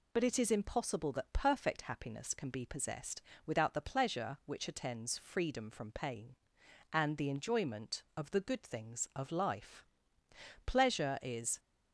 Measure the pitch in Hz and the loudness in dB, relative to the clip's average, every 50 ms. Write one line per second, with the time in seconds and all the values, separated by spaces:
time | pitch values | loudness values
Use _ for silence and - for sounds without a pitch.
0 | _ _ _ 240 233 247 - - 240 - 226 208 208 - - 240 - - - 165 | _ _ _ 4 4 4 4 4 4 4 4 2 2 2 0 0 0 2 -2 0
1 | - 147 131 135 - _ - - - 277 285 - - - - - - - 120 - | 0 0 0 0 -4 _ 0 4 4 4 4 4 2 0 0 0 -6 -8 -8 -6
2 | - 120 107 110 113 - - - - 135 123 135 120 - - - - 113 113 117 | -6 -8 -8 -8 -6 -6 -6 -4 -4 -4 -4 -4 -6 -4 -4 -4 -4 -4 -4 -6
3 | - - - - _ - - - _ - 156 165 156 - - 151 - - - 262 | -8 -10 -10 -10 _ -18 -20 -14 _ 0 4 4 4 4 4 -2 -4 0 2 4
4 | 262 220 - 123 110 110 139 - _ - 143 - - - - - - 131 120 113 | 4 4 2 -2 -2 -4 -4 -8 _ -8 -6 -4 -4 -6 -6 -4 -4 -4 -4 -4
5 | 113 120 - - - - - 196 175 160 120 120 110 107 - - 117 107 - - | -4 -4 -4 -4 -6 -2 0 2 2 2 0 -4 -6 -6 -8 -8 -10 -8 -6 -4
6 | - 143 123 107 113 - - _ _ _ _ _ - - - - - _ - 156 | -4 -4 -4 -6 -12 -14 -18 _ _ _ _ _ -20 -20 -20 -20 -12 _ 2 2
7 | 151 147 151 147 147 139 139 143 - 220 233 233 196 135 107 107 110 - - - | 2 2 2 0 0 0 0 -2 0 0 2 2 2 0 -4 -6 -6 -6 -8 -8
8 | - _ _ - 147 - - 196 190 - 262 - - - - 113 110 113 117 - | -8 _ _ -6 -6 0 0 0 0 0 -4 -4 -4 -8 -8 -8 -8 -10 -6 -6
9 | - - _ 139 135 - 165 170 196 175 107 101 - - - - - _ _ _ | -6 -6 _ -6 -4 -2 0 2 2 2 0 -2 -6 -16 -20 -20 -20 _ _ _
10 | _ _ _ _ _ _ - - - - - - _ - - 254 262 254 - - | _ _ _ _ _ _ -20 -18 -18 -18 -18 -6 _ 2 6 6 6 6 4 2
11 | 151 139 135 - - 131 120 117 117 - - - _ _ _ _ _ _ | 0 0 0 -2 -4 -4 -4 -2 -2 -2 -4 -4 _ _ _ _ _ _